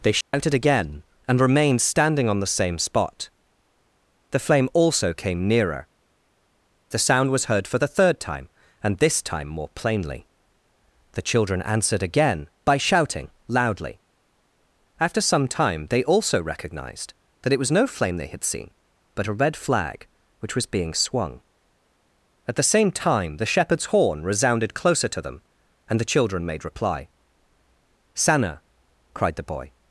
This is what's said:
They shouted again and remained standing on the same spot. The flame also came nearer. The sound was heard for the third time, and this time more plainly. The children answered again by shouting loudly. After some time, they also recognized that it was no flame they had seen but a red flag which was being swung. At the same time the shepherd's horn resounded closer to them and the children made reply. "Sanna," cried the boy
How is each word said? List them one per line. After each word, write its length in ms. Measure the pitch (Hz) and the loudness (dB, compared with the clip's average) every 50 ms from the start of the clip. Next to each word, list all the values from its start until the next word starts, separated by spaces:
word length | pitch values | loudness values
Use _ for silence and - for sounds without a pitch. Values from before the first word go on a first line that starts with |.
| - | 2
They 80 | 117 | 2
shouted 420 | 104 - - _ - 147 - 160 143 | 0 0 -2 _ -4 -2 0 0 0
again 500 | 127 - 147 143 117 87 73 73 73 - _ _ _ _ | 2 4 4 2 2 0 -4 -8 -14 -16 _ _ _ _
and 120 | - 127 123 | 0 2 4
remained 420 | 131 127 135 147 151 143 127 117 | 4 4 4 4 4 4 4 2
standing 460 | - - - 165 151 156 156 143 123 | 2 0 2 2 2 4 2 2 2
on 120 | 110 101 101 | 2 0 0
the 80 | 98 | 0
same 300 | 92 - - 98 90 87 82 | -2 0 0 0 0 0 -2
spot. 500 | - - - 113 95 - _ _ - - _ _ _ _ _ _ _ _ _ _ _ _ _ _ _ _ _ _ _ _ | -4 0 0 0 0 0 _ _ -14 -14 _ _ _ _ _ _ _ _ _ _ _ _ _ _ _ _ _ _ _ _
The 80 | - 135 | -4 -4
flame 300 | - - 156 139 131 131 - | 2 2 4 4 2 2 2
also 400 | 170 170 165 - - - 87 82 | 2 2 4 2 0 0 -2 -4
came 340 | - - 101 90 87 92 | -2 -4 -4 -2 0 0
nearer. 400 | 101 113 117 107 85 73 67 - _ _ _ _ _ _ _ _ _ _ _ _ _ _ _ _ _ _ _ _ _ | 2 2 2 2 0 -2 -6 -10 _ _ _ _ _ _ _ _ _ _ _ _ _ _ _ _ _ _ _ _ _
The 100 | - 113 | -4 -2
sound 320 | - - 131 127 135 135 | 2 4 4 4 4 2
was 140 | 131 127 - | 0 -2 0
heard 220 | - 113 101 95 | 0 0 0 0
for 100 | - - | -2 -2
the 100 | 123 147 | -2 -2
third 320 | 139 - - 190 180 151 _ | 0 2 2 4 4 2 _
time, 300 | - - 76 69 65 - _ _ _ _ _ _ - | -6 -10 -10 -10 -12 -18 _ _ _ _ _ _ -2
and 140 | 104 101 | -2 2
this 240 | 90 143 160 - - | 2 2 2 2 0
time 260 | - - - 78 71 | -4 -4 -6 -6 -6
more 220 | 73 78 80 76 - _ | -8 -8 -8 -10 -10 _
plainly. 520 | - - 117 110 104 87 73 65 65 - _ _ _ _ _ _ _ _ _ _ _ _ _ _ _ _ _ - | -4 -2 -2 -2 0 -2 -4 -8 -12 -14 _ _ _ _ _ _ _ _ _ _ _ _ _ _ _ _ _ -10
The 80 | - | -8
children 400 | - - - 117 107 92 95 90 | -6 0 2 2 2 2 -2 -2
answered 420 | 90 - 107 110 - - 113 95 95 | -2 -2 0 0 0 0 0 -2 -2
again 460 | 87 - 143 156 139 98 78 73 - _ _ _ | 0 2 2 2 2 0 -2 -6 -12 _ _ _
by 120 | - 143 | 2 2
shouting 520 | 139 - - 202 175 151 - - 78 69 - _ _ _ | 2 2 2 2 2 2 0 -4 -10 -10 -12 _ _ _
loudly. 520 | - 117 123 123 117 98 - 80 60 - _ _ _ _ _ _ _ _ _ _ _ _ _ _ _ _ _ _ _ _ _ | -2 0 2 2 2 -2 -4 -8 -12 -12 _ _ _ _ _ _ _ _ _ _ _ _ _ _ _ _ _ _ _ _ _
After 220 | 160 175 - 220 | -2 0 0 0
some 260 | 202 - 180 160 135 | 0 2 2 2 0
time, 400 | 127 - - 156 113 85 78 76 76 | 0 0 0 0 0 0 -4 -4 -2
they 140 | - 123 123 | 0 0 2
also 380 | 147 175 214 214 - - 101 | 4 2 2 2 0 0 0
recognized 720 | 82 78 78 - - 78 - 73 65 62 - - - - _ _ _ _ _ _ | -2 -4 -8 -8 -10 -12 -12 -12 -12 -12 -12 -14 -14 -16 _ _ _ _ _ _
that 120 | - 127 135 | 0 0 0
it 60 | 127 | 0
was 120 | 135 135 | 2 2
no 160 | 151 196 262 | 2 2 2
flame 300 | 262 - - 113 92 90 | 0 0 -4 -2 -2 -2
they 100 | 85 71 | -4 -6
had 160 | - - - - | -10 -8 -6 -6
seen 280 | - - - 53 - _ _ _ _ _ _ _ _ _ | -6 -6 -6 -10 -14 _ _ _ _ _ _ _ _ _
but 140 | - 101 | -6 -4
a 60 | 110 104 | -4 0
red 240 | 107 139 160 151 | 0 0 0 0
flag 500 | - - - 127 104 85 67 - - - _ _ _ _ _ _ _ | -4 -2 -2 0 0 -2 -4 -8 -14 -20 _ _ _ _ _ _ _
which 160 | - - - | -10 -6 -4
was 100 | 127 117 | -4 -4
being 280 | _ - 98 85 82 78 | _ -2 -2 -2 -2 -2
swung. 480 | - - - - 123 101 73 62 69 _ _ _ _ _ _ _ _ _ _ _ _ _ _ _ _ _ _ _ _ _ | -2 -4 -2 -2 -4 -4 -4 -8 -14 _ _ _ _ _ _ _ _ _ _ _ _ _ _ _ _ _ _ _ _ _
At 80 | - 117 | -6 -2
the 80 | - 143 | 0 0
same 280 | - - 214 220 190 | 4 4 4 4 4
time 460 | - - - 175 139 107 90 80 76 | 0 0 0 2 2 2 0 -4 -4
the 80 | 76 110 | -6 -4
shepherd's 400 | - - 185 165 - 170 165 - | 0 2 0 2 2 0 -2 0
horn 380 | - - 208 156 98 78 76 78 | 2 2 4 4 4 0 -2 -2
resounded 500 | 92 104 104 135 123 120 117 113 107 - | -2 0 2 2 2 2 2 0 -2 -4
closer 360 | - - 175 170 - - 113 | 0 0 2 2 2 0 -2
to 120 | - - | -4 -6
them 200 | - 69 64 - _ _ _ _ _ _ _ _ _ - | -8 -10 -14 -14 _ _ _ _ _ _ _ _ _ -4
and 100 | 110 110 | -2 -2
the 120 | 113 - | -2 0
children 340 | - 151 120 104 98 87 85 | 2 2 2 2 -2 -4 -4
made 180 | 85 78 76 - | -4 -6 -8 -10
reply. 460 | 80 _ - 110 98 85 69 80 _ _ _ _ _ _ _ _ _ _ _ _ _ _ _ _ _ _ _ _ _ _ | -12 _ -4 -2 -2 -2 -4 -8 _ _ _ _ _ _ _ _ _ _ _ _ _ _ _ _ _ _ _ _ _ _
"Sanna," 460 | - - - 156 143 117 87 73 - _ _ _ _ _ _ _ _ _ _ _ | -2 0 2 2 2 0 -2 -4 -10 _ _ _ _ _ _ _ _ _ _ _
cried 220 | - 107 87 78 | -2 -2 -2 -2
the 160 | - 76 - | -4 -10 -8
boy 200 | 78 69 64 69 _ _ _ _ | -10 -10 -10 -14 _ _ _ _